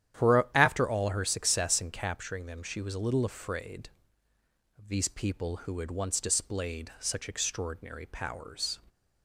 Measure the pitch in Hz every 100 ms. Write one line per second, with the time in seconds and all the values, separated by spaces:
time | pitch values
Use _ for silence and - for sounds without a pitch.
0 | _ - 117 123 - 139 151 - 127 110
1 | 101 98 92 - - - 87 - 87 -
2 | 98 87 - 95 85 85 82 110 98 95
3 | 110 127 117 - - 85 98 98 - _
4 | _ _ _ _ _ _ _ - 104 101
5 | - - 104 - 87 87 - 90 82 87
6 | 95 - 92 - - 98 87 82 80 -
7 | - - - - - - 85 82 - 80
8 | 82 - 73 - - 98 - - - _
9 | _ _